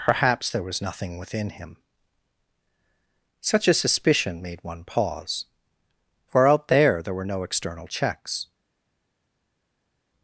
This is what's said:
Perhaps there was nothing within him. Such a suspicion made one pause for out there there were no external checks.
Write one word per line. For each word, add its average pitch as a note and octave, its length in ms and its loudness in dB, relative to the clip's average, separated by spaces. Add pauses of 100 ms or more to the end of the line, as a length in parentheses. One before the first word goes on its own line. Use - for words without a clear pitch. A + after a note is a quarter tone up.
Perhaps B2 480 2
there G2+ 140 -2
was F#2 180 -6
nothing F2+ 380 -6
within G#2 320 -6
him. - 260 -16 (1600)
Such - 280 0
a F3 60 6
suspicion - 680 0
made F2 220 -10
one E2+ 200 -10
pause D#2+ 640 -4 (800)
for C3 200 6
out D3 220 4
there C3 340 6
there G2 100 -6
were F#2 120 -6
no F#2+ 180 -4
external E2+ 440 -6
checks. - 600 -6 (1800)